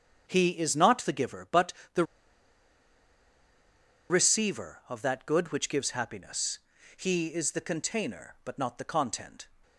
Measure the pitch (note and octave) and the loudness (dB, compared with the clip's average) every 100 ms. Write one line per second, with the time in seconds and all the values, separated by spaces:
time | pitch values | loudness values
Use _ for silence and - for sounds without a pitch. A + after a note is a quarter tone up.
0 | _ _ _ F#3 F3 F3 D#3 D3 F#3+ B3 | _ _ _ 2 2 2 -2 4 4 4
1 | - C#3+ A#2 F#2+ F#2 E3 F3+ - - - | 0 -2 -4 -6 2 2 2 -6 -6 -2
2 | E3 _ _ _ _ _ _ _ _ _ | -2 _ _ _ _ _ _ _ _ _
3 | _ _ _ _ _ _ _ _ _ _ | _ _ _ _ _ _ _ _ _ _
4 | _ E3+ - - G#3+ C#3+ E2 - - A#2+ | _ 4 4 2 0 -4 -10 -16 -12 -4
5 | C3+ B2+ - D#3 E3+ C#3 - C#3+ - B2 | -4 -4 2 0 2 -4 -2 -2 -2 -4
6 | A#2 G2+ F2 - - - _ _ - - | -6 -8 -10 -6 -6 -8 _ _ -20 -6
7 | F#3+ F3 D#3+ D#3+ D3+ E3 - E3 - A3+ | 0 0 0 -2 -2 -4 -4 -4 -4 -4
8 | E3 E2+ - - - - B2 - C3 D#3+ | -4 -8 -16 -14 -12 -4 -6 -4 -2 0
9 | B2+ - - - - _ _ | 0 -4 -12 -18 -20 _ _